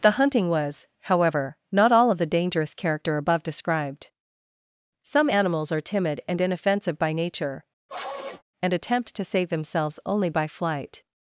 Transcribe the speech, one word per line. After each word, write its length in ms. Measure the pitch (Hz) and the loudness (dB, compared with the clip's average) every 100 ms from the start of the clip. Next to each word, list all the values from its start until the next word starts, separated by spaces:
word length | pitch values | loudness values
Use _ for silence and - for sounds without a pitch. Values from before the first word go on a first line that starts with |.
The 160 | 214 208 | 4 4
hunting 320 | 277 254 180 | 2 2 2
was, 380 | 160 147 143 - _ | 0 -2 -6 -16 _
however, 560 | - 180 170 147 135 - _ | 0 2 4 2 -4 -8 _
not 200 | 190 226 | 2 6
all 180 | 233 247 | 6 4
of 80 | 175 | 2
the 80 | |
dangerous 480 | 160 170 180 170 151 | 0 0 0 0 -2
character 440 | - 165 156 - 151 | -2 -2 -2 -2 -2
above 260 | 147 170 | 0 0
described. 640 | 160 - - 160 143 147 - _ _ _ _ _ _ _ _ _ | 0 -4 -2 -2 -2 -8 -16 _ _ _ _ _ _ _ _ _
Some 260 | - 285 302 | -2 0 2
animals 460 | 202 190 160 156 | 2 2 0 -2
are 80 | 156 | -4
timid 400 | - 208 170 147 - | -2 -2 -2 -4 -4
and 120 | 175 | -2
inoffensive 580 | 180 180 202 202 190 151 | -2 0 0 0 -2 -2
by 140 | 160 | -2
nature, 540 | 160 175 - 147 135 _ _ _ - 262 - - - _ _ | 0 -2 -4 -6 -6 _ _ _ -12 -10 -10 -12 -14 _ _
and 100 | 180 | -2
attempt 400 | 175 - 247 240 | -2 0 -2 -2
to 100 | - | -6
save 240 | 190 190 180 | -2 0 0
themselves 500 | 160 156 170 151 - | -4 -2 -2 -2 -4
only 240 | - 202 180 | -2 0 0
by 180 | 156 156 | 0 -4
flight. 560 | - 170 147 123 - _ _ | -4 -4 -4 -8 -16 _ _